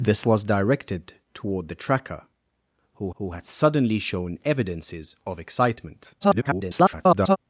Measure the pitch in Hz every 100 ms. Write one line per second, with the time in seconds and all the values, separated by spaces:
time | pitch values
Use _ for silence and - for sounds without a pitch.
0 | 107 107 120 110 104 101 101 135 - 92
1 | - - _ - 101 95 80 - - 131
2 | - 78 _ _ _ _ _ _ _ _
3 | 98 - 95 85 - - 156 151 120 110
4 | - 92 90 87 147 135 95 85 - 85
5 | 78 - - 87 82 - 123 113 80 -
6 | - _ 202 196 - 185 190 - 180 -
7 | 185 190 190 196